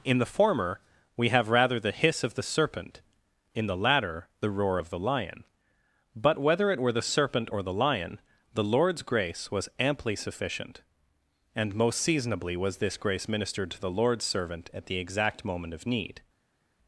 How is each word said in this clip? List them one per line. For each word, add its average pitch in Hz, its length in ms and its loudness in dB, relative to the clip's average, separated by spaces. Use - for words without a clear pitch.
In 127 140 4
the 123 80 4
former, 123 540 2
we 120 140 2
have 120 200 4
rather 120 300 6
the 104 120 2
hiss - 320 2
of 123 100 -2
the - 80 -4
serpent; - 600 -2
in 110 140 0
the 92 100 0
latter, 101 520 0
the 107 100 0
roar 98 300 2
of 85 140 -2
the 90 80 -4
lion; 107 460 -4
but 143 240 2
whether 170 320 2
it 175 80 0
were 123 140 2
the 113 100 0
serpent 131 480 0
or 101 140 -2
the 92 80 -4
lion, 104 480 -2
the 110 100 0
Lord's 151 400 2
grace 98 480 -2
was 98 180 -4
amply 123 380 0
sufficient; - 640 -8
and 107 180 -2
most 117 280 2
seasonably 104 560 -2
was 95 220 -2
this 98 180 -2
grace 95 320 -2
ministered 101 420 -4
to - 80 -12
the 92 120 -4
Lord's 113 340 0
servant 85 480 -4
at 87 140 -12
the 92 100 -2
exact 95 480 -2
moment 87 280 -4
of 80 120 -12
need. 117 380 -4